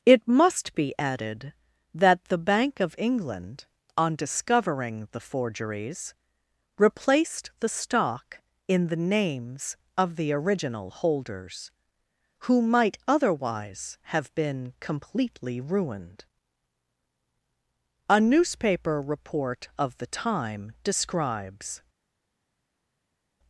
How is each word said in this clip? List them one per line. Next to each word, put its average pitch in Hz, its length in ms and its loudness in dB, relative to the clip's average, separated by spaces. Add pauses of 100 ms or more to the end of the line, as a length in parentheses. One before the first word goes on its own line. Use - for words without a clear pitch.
It 247 220 8
must 294 460 4
be 143 240 -2
added 127 560 -4 (400)
that 180 320 6
the 180 140 0
Bank 208 400 0
of 180 180 -2
England, 143 680 -4 (300)
on 160 200 2
discovering 131 960 -2
the 120 80 -10
forgeries, 110 960 -6 (640)
replaced - 800 2
the 226 100 -2
stock - 720 -2 (280)
in 180 200 2
the 165 80 -2
names 160 840 -2 (180)
of 180 200 0
the 156 180 -2
original 143 560 -2
holders, 123 800 -4 (760)
who 247 180 4
might 226 340 2 (100)
otherwise 131 1000 -2
have - 280 -4
been 135 460 -4
completely 147 840 -6
ruined. 127 640 -6 (1800)
A 208 100 8
newspaper 220 800 2
report 139 680 -4 (120)
of 135 200 -2
the 120 80 -8
time 110 640 -4 (120)
describes 117 1000 -4 (1700)